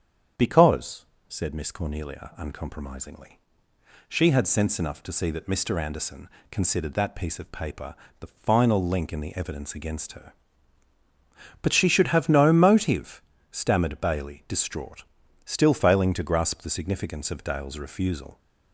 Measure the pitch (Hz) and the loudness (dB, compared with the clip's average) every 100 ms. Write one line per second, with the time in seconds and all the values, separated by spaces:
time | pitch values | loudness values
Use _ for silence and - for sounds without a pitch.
0 | _ _ _ - 120 - 165 71 - - | _ _ _ 0 4 8 8 6 -4 -18
1 | _ _ _ - 80 76 73 - 80 76 | _ _ _ -8 -6 -6 -8 -8 -6 -6
2 | 73 65 - - 76 - 73 - 71 67 | -8 -12 -16 -10 -12 -8 -10 -10 -12 -12
3 | 71 76 - _ _ _ _ _ _ - | -14 -16 -20 _ _ _ _ _ _ -20
4 | _ - 170 135 98 - 104 - 78 71 | _ 0 4 4 2 0 0 -2 -6 -6
5 | - - 85 78 - 92 - 90 76 76 | -10 -4 -4 -4 -4 -4 -2 -2 -2 -6
6 | - 69 80 - _ - 90 90 78 87 | -10 -12 -20 -20 _ -4 -2 -2 -2 -2
7 | 101 - 85 - 82 - 80 - 69 - | -4 -4 -8 -8 -12 -10 -10 -8 -14 -14
8 | - _ 82 _ - 110 120 104 90 92 | -20 _ -18 _ 2 4 4 4 2 0
9 | 78 78 78 - 82 73 73 78 80 78 | -2 -6 -6 -8 -8 -8 -10 -8 -8 -8
10 | - - - _ _ _ _ _ _ _ | -10 -16 -20 _ _ _ _ _ _ _
11 | _ _ _ _ - - 151 - 180 - | _ _ _ _ -20 -4 0 2 2 4
12 | 175 165 147 151 151 165 185 214 - 92 | 2 2 4 6 8 8 8 6 4 -2
13 | - - _ _ _ - - 98 82 73 | -4 -20 _ _ _ -6 0 2 2 0
14 | 90 76 71 73 _ - - 82 65 - | -2 -2 -6 -14 _ -6 -4 -6 -10 -16
15 | - _ _ _ - - 151 139 92 95 | -20 _ _ _ -12 2 2 6 4 6
16 | 92 90 80 82 85 - 78 - 82 98 | 4 0 0 0 0 -6 -8 -8 -4 -4
17 | 85 76 - 76 - 71 71 73 69 - | -6 -8 -8 -8 -6 -6 -8 -10 -12 -4
18 | 92 76 - - _ _ _ | -2 -2 -8 -20 _ _ _